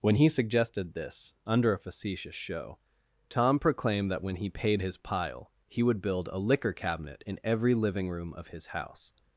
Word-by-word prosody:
When 105 Hz, 0 st, +6 dB
he 150 Hz, +8 st, +8 dB
suggested 115 Hz, -, +1 dB
this, -, -, -8 dB
under 115 Hz, 0 st, +5 dB
a 100 Hz, -, -1 dB
facetious 95 Hz, +2 st, -6 dB
show, -, -, -7 dB, 0.5 s
Tom 130 Hz, +4 st, +5 dB
proclaimed 110 Hz, -, +2 dB
that 95 Hz, -, -2 dB
when 95 Hz, -1 st, -3 dB
he 100 Hz, +3 st, -4 dB
paid 105 Hz, +2 st, +1 dB
his 95 Hz, -1 st, -3 dB
pile -, -, -4 dB, 0.2 s
he 120 Hz, -, -1 dB
would 120 Hz, -4 st, +4 dB
build 90 Hz, -3 st, -1 dB
a 95 Hz, -, -5 dB
liquor 115 Hz, +2 st, +3 dB
cabinet 80 Hz, -6 st, -5 dB
in 95 Hz, -2 st, -7 dB
every 115 Hz, +2 st, +4 dB
living 105 Hz, -4 st, 0 dB
room 85 Hz, -1 st, -6 dB
of -, -, -13 dB
his -, -, -11 dB
house. -, -, -6 dB
105 Hz, 185 wpm, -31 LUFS, 95-115 Hz, 0.5 s, he